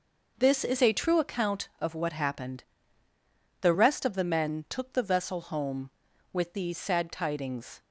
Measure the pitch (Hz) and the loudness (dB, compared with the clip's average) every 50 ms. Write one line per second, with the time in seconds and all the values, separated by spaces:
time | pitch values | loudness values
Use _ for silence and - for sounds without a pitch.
0 | _ _ _ _ _ _ _ _ 254 262 277 - - - 254 - 262 226 214 - | _ _ _ _ _ _ _ _ 4 4 4 4 0 -2 2 4 4 2 2 2
1 | - 330 339 339 294 - - 247 220 202 202 196 - - _ _ 160 160 - 160 | 2 2 2 2 2 0 -2 -2 -2 -2 -2 -4 -8 -12 _ _ -6 -4 -2 -2
2 | 170 170 156 156 151 143 135 - 131 127 131 123 - _ _ _ _ _ _ _ | -4 -4 -2 -2 -2 -2 -2 -4 -8 -8 -8 -10 -12 _ _ _ _ _ _ _
3 | _ _ _ _ _ _ _ _ _ _ _ _ - 175 165 175 214 277 285 - | _ _ _ _ _ _ _ _ _ _ _ _ 4 4 6 8 6 4 4 2
4 | - 240 185 190 180 175 165 160 156 151 151 156 156 _ - - 254 - - 254 | -4 -2 0 0 0 0 2 0 0 0 -2 -6 -6 _ -8 -8 -8 -4 -4 -4
5 | 220 185 185 180 - - 185 175 - - 165 151 143 139 135 135 135 131 _ _ | 0 0 0 0 0 -4 -8 -8 -6 -4 -4 -2 -2 -2 -4 -6 -8 -10 _ _
6 | _ _ _ _ _ _ - 180 175 175 _ 202 185 175 170 - - - 185 170 | _ _ _ _ _ _ -2 -2 -2 -2 _ -4 -4 -4 -6 -6 -2 0 0 0
7 | 170 165 - - 180 151 147 139 139 131 127 117 120 - - - _ _ | 0 -2 -6 -4 -2 -2 -2 -2 -4 -6 -6 -6 -8 -12 -18 -20 _ _